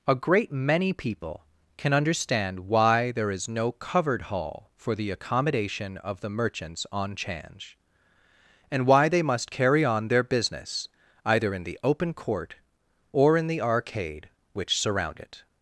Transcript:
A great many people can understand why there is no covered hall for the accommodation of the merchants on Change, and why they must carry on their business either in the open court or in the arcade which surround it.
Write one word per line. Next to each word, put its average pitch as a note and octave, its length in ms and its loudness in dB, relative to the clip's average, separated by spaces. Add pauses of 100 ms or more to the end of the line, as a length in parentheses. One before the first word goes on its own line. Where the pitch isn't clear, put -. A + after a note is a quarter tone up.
A C3+ 80 4
great F#3 360 2
many D3+ 420 0
people F2+ 520 -6 (320)
can C#3+ 160 0
understand A#2+ 680 0
why A2+ 500 4
there A2+ 180 -2
is F#2+ 180 -4
no A2+ 240 -2
covered D3+ 520 -2
hall E2 520 -8
for A2+ 200 -4
the G#2 140 -4
accommodation A2 880 -2
of G2 240 -8
the G#2+ 80 -6
merchants G2+ 600 -6
on G2 260 -4
Change, - 640 -10 (920)
and C3 140 0
why C#3 220 8
they F3 140 2
must C3 300 -2
carry C#3 340 4
on A2 240 0
their B2 140 4
business - 680 -4 (380)
either A2 260 2
in F#2 120 -6
the E2+ 180 -8
open D#3 320 0
court - 420 -6 (560)
or D3 240 6
in D#3+ 120 0
the E3 120 -2
arcade G#2+ 720 -2 (220)
which - 260 -2
surround F#2+ 400 -2
it. - 240 -18 (200)